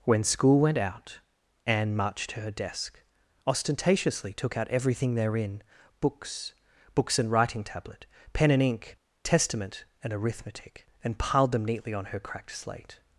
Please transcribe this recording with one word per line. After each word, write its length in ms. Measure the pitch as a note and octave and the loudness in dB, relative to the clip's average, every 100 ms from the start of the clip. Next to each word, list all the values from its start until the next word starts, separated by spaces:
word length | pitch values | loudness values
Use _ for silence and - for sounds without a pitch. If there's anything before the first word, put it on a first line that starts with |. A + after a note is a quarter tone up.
When 200 | - G#2+ | 4 2
school 360 | - - C3+ C#3+ | 2 4 6 6
went 200 | D3+ D3+ | 6 2
out 400 | G2 - - - _ _ _ _ - | -2 -4 -16 -20 _ _ _ _ 0
Anne 280 | A2 G#2+ | 2 2
marched 360 | G#2+ G2+ - - | 0 -2 -4 -8
to 80 | - | -8
her 100 | G#2+ | -8
desk, 540 | G#2 F#2+ - - - _ _ _ _ | -6 -6 -6 -10 -12 _ _ _ _
ostentatiously 880 | - C3 - C#3+ F3 F#3+ D3+ - G2 | -2 0 -2 0 2 2 2 -2 -8
took 240 | - B2 - | -4 -4 -4
out 100 | A2+ | -2
everything 440 | B2+ B2+ B2 B2+ | 0 0 0 0
therein, 480 | A#2 A2 A2+ G#2 G2+ _ - _ _ | 2 0 0 -4 -8 _ -20 _ _
books 560 | D3 - - - - _ _ _ _ | -2 -2 -12 -12 -12 _ _ _ _
books 240 | - - - | 0 2 0
and 100 | A2+ | 2
writing 340 | A2+ A#2 A2+ | 2 2 0
tablet, 440 | G#2 F2 - - - - - | -8 -10 -14 -18 -20 -20 -10
pen 180 | - D3+ | 2 4
and 120 | C3+ | 6
ink, 340 | C3+ A2+ - - _ _ | 4 0 -8 -20 _ _
testament 600 | - E3 - A2+ F#2+ - - _ | 0 2 2 -4 -6 -10 -18 _
and 120 | A#2+ | -6
arithmetic, 760 | G#2+ A2+ - - - - - _ _ | -2 -4 -4 -12 -16 -20 -20 _ _
and 140 | A#2+ A2 | -6 -4
piled 340 | - C3+ C3+ | 0 2 4
them 140 | A#2+ G#2+ | 2 -2
neatly 260 | A2+ A2+ | -4 -6
on 240 | G#2 F#2+ - | -6 -6 -10
her 40 | |
cracked 340 | - F#2+ - | -8 -14 -12
slate. 460 | - - - - - _ | -14 -12 -12 -16 -20 _